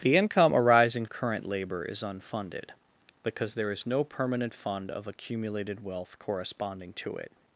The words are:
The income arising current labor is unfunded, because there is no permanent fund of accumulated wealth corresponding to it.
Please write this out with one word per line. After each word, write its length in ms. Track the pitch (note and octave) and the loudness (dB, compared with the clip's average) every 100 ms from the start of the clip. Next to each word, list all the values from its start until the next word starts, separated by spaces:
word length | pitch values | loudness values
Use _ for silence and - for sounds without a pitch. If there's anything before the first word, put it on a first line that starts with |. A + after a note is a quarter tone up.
The 160 | C3+ E3 | 6 6
income 340 | G#3 - D#3+ | 4 4 6
arising 520 | C3 A#2+ A#2 A#2 A#2 | 6 8 8 8 2
current 420 | A2+ - A#2+ G#2 F#2+ | -6 -4 -4 -4 -4
labor 380 | G2 F#2+ F2+ | -4 -4 -6
is 160 | D2+ G2+ | -6 -6
unfunded, 720 | G#2 F#2+ - A2 F#2+ - - - _ _ _ _ | -6 -8 -8 -8 -6 -10 -12 -20 _ _ _ _
because 300 | A#2 - A2 | -6 -4 -4
there 180 | A2+ G#2+ | -2 -4
is 140 | G2+ | -4
no 180 | A#2+ B2+ | -2 -2
permanent 520 | D3 - B2+ B2 A#2+ | -2 -2 -2 0 -2
fund 340 | - G#2+ G2 F#2+ | -4 -6 -4 -6
of 180 | - G#2 | -8 -10
accumulated 760 | - - A#2 A2 G#2 G2+ G2+ | -14 -8 -6 -4 -4 -6 -8
wealth 340 | G2 F#2 F2+ - | -8 -8 -10 -10
corresponding 760 | - F#2+ F#2 - G2+ F#2+ F2+ | -6 -4 -6 -6 -8 -8 -12
to 200 | - G#2+ | -10 -8
it. 160 | E2+ D#2+ _ _ | -8 -10 _ _